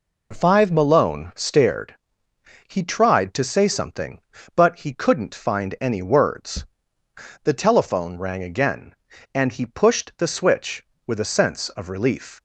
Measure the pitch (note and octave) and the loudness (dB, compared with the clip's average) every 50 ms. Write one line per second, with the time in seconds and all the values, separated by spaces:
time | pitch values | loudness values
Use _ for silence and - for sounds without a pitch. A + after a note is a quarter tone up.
0 | _ _ _ _ _ _ - - - F3 G3 G#3 G#3+ F#3 E3+ D#3 D3+ C#3+ D#3 E3 | _ _ _ _ _ _ -6 0 2 4 6 4 4 4 2 2 4 4 4 4
1 | A#2+ F2 D2+ D2 E2 F2 _ - - - - D3+ B2+ G#2 C2 A1 G#1 - - _ | 4 2 -2 -6 -10 -14 _ -10 -10 2 4 4 4 4 2 -4 -10 -14 -20 _
2 | _ _ _ _ _ _ _ _ _ _ - _ _ _ - G3 E3+ - - - | _ _ _ _ _ _ _ _ _ _ -20 _ _ _ -6 -6 -6 -6 0 2
3 | A3+ A#3+ D#3+ G#2+ G2 F#2+ _ - B2+ - - G3 G3+ G3+ - - D#2+ - _ - | 4 4 4 2 2 0 _ -6 -6 -2 0 0 2 2 0 -4 -6 -8 _ -10
4 | E2 C2 B1+ - _ _ _ - - - _ - E3+ E3+ E3+ - - D3+ C3 - | -10 -10 -10 -18 _ _ _ -20 -20 -4 _ 4 4 4 2 -4 -10 -10 -10 -2
5 | - - B3+ - G2+ - - - - A#2+ G#2 G2+ G2 F#2+ F#2+ - B2 B2+ A2+ F#2 | 0 0 0 0 -2 -10 -10 -6 -4 -4 -2 -2 -4 -6 -8 -6 -4 -4 -4 -4
6 | F2+ F#2 B2 D3 A2+ E2+ - - _ - - - - _ _ _ _ _ _ _ | -2 2 4 4 4 2 -2 -8 _ -12 -12 -12 -12 _ _ _ _ _ _ _
7 | _ _ _ - - - - _ _ D#3 C#3+ - - G3+ A#3+ G3+ - - G#2+ F#2 | _ _ _ -20 -20 -20 -20 _ _ -2 -2 2 2 4 4 4 2 2 -4 -4
8 | E2+ E2+ F2+ F2 F#2+ F#2 F#2 F#2+ F#2 F2+ F2 A#2+ C#3 C3 D2+ A1+ - - _ _ | -4 -6 -8 -8 -6 -6 -6 -6 -8 -6 -2 -2 -2 -2 -2 -6 -12 -20 _ _
9 | _ _ - - - _ _ C3+ C3+ B2+ - - B2+ - _ - - A3+ A#3+ - | _ _ -20 -20 -20 _ _ -2 -2 -2 -2 -6 -10 -8 _ 2 2 2 2 2
10 | - - _ - E3+ E3 - - F3+ F3+ B2 - - - - - _ _ _ _ | -8 -12 _ -6 -4 -4 -4 0 0 0 0 0 -2 -12 -12 -12 _ _ _ _
11 | _ - A#2 G2+ G#2 - - - F3 G2 C#2+ - - - - - F#2 F2 F#2+ F#2+ | _ -6 -4 -4 -4 -2 0 0 0 0 -2 -8 -12 -10 -10 -12 -10 -8 -6 -2
12 | A2 C3+ G#2 C#2+ - - - - | -2 -2 -2 -2 -8 -18 -20 -20